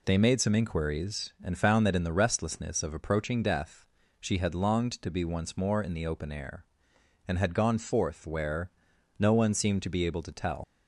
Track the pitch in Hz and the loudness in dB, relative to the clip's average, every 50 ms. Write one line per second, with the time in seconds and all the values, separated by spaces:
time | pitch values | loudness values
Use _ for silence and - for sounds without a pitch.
0 | _ - 95 95 107 120 131 120 - 113 104 110 113 - - 87 76 76 73 76 | _ 4 4 6 6 6 4 4 2 2 2 2 2 2 0 0 0 0 -2 -2
1 | 85 101 107 - - - _ _ - 92 90 - - 104 110 110 110 101 90 90 | -4 -6 -6 -8 -10 -12 _ _ -8 -8 -4 0 2 4 4 6 4 4 2 2
2 | 85 85 80 92 107 120 - - 82 82 - - 80 82 - - - 78 76 76 | 0 0 2 2 2 2 2 -4 -4 -8 -8 -8 -10 -8 -6 -6 -6 -6 -8 -10
3 | - - 104 107 - - 123 120 104 104 87 71 78 - - - - _ _ _ | -2 0 0 0 0 -2 -4 -2 0 0 0 0 -2 -8 -14 -20 -20 _ _ _
4 | _ _ _ _ - - 98 85 95 87 82 87 95 104 110 117 120 120 - - | _ _ _ _ -4 -2 -2 0 0 0 0 0 0 2 2 2 0 -2 -6 -6
5 | - 92 80 90 85 82 85 82 82 - - - 92 98 104 107 101 92 87 80 | -8 -4 -2 -2 -2 -2 -2 -4 -6 -6 -4 -2 -2 0 0 0 -2 -2 -4 -4
6 | 82 80 80 - 78 73 73 71 69 - - 85 - _ _ _ _ _ _ _ | -2 -4 -4 -4 -6 -8 -8 -8 -10 -10 -12 -14 -20 _ _ _ _ _ _ _
7 | _ _ _ _ _ - 92 87 101 90 87 - 107 117 117 110 - - - 117 | _ _ _ _ _ -4 0 0 0 0 2 2 2 2 2 0 -2 0 2 2
8 | 92 73 73 - - 80 78 80 76 76 76 82 90 - _ _ _ _ _ _ | 2 0 -2 -6 -10 -6 -4 -2 -2 0 -2 -2 -4 -6 _ _ _ _ _ _
9 | _ _ _ - 104 107 110 113 113 107 101 - - 104 98 95 - 92 82 90 | _ _ _ 2 4 4 6 6 4 4 2 2 0 0 0 0 -2 -2 -2 0
10 | 87 85 80 85 82 - 73 - - 90 80 65 - _ _ _ _ | 0 0 -2 -4 -8 -8 -10 -6 -4 -4 -4 -6 -10 _ _ _ _